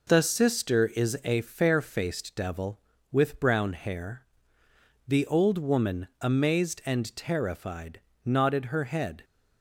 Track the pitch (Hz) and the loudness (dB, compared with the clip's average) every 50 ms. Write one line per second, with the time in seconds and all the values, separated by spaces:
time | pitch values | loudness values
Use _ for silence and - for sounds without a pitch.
0 | _ - 170 165 160 - - - 226 240 233 - - - 127 113 113 110 - 117 | _ 4 4 4 4 2 2 2 2 2 2 -2 -2 2 2 2 2 2 2 0
1 | 120 113 117 - - 120 120 117 113 - - - 170 165 160 156 135 - - - | 0 0 -2 -4 -2 0 -2 -2 -2 -6 -2 0 2 4 4 2 0 -2 -4 -4
2 | 92 90 87 - - - _ - 95 92 87 95 95 98 107 _ _ _ _ _ | -4 -2 -4 -8 -12 -10 _ -6 -6 -4 -4 -4 -6 -6 -8 _ _ _ _ _
3 | _ _ - 135 147 147 - - - 127 117 107 104 98 92 - - 107 92 87 | _ _ 2 2 2 2 0 0 2 4 4 4 2 -2 -4 -6 -6 -6 -6 -6
4 | 85 95 120 127 _ _ _ _ _ _ _ _ _ _ _ _ _ _ _ _ | -8 -10 -12 -14 _ _ _ _ _ _ _ _ _ _ _ _ _ _ _ _
5 | _ - 131 139 139 - 151 165 185 208 208 180 151 139 143 131 113 101 92 90 | _ 0 0 0 0 2 2 2 4 2 2 0 0 0 2 2 2 0 -2 -4
6 | 92 _ _ _ - 123 127 135 143 151 160 170 180 165 - - - - 131 123 | -8 _ _ _ -2 0 2 2 2 2 2 0 0 -2 -6 -8 -4 -2 -2 -2
7 | 113 - _ - - - 170 156 123 92 85 - - 98 87 85 82 82 80 - | -2 -4 _ -12 -6 -4 -2 -2 -2 -2 -4 -6 -8 -8 -8 -8 -10 -12 -16 -18
8 | _ _ _ _ _ 120 127 135 135 135 139 139 127 120 151 160 139 123 151 165 | _ _ _ _ _ -2 0 2 2 2 0 -2 -4 -4 -4 -4 -4 -4 -4 -4
9 | 139 87 78 78 - _ _ _ _ _ _ _ | -4 -6 -8 -12 -20 _ _ _ _ _ _ _